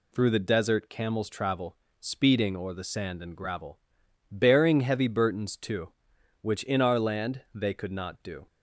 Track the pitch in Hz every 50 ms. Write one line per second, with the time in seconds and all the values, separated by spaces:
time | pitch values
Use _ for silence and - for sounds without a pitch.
0 | _ _ _ - 123 120 110 110 92 95 113 113 110 113 110 107 - _ - -
1 | 110 110 113 113 104 - - - 110 95 95 87 90 85 _ _ _ _ _ _
2 | - - - _ 139 135 131 120 110 101 95 90 90 95 90 90 95 - - 110
3 | 101 92 87 85 85 87 85 90 95 92 90 85 80 71 76 _ _ _ _ _
4 | _ _ _ _ _ _ 104 95 127 123 131 147 160 165 160 143 131 127 135 127
5 | 131 120 107 113 113 113 92 104 107 101 - _ - - 110 92 80 - _ _
6 | _ _ _ _ _ _ _ _ - 107 107 - - - 139 131 131 123 123 117
7 | 113 110 107 107 107 120 131 131 - _ - 107 107 101 95 - - 92 95 95
8 | 92 87 - _ _ 95 82 67 - _ _ _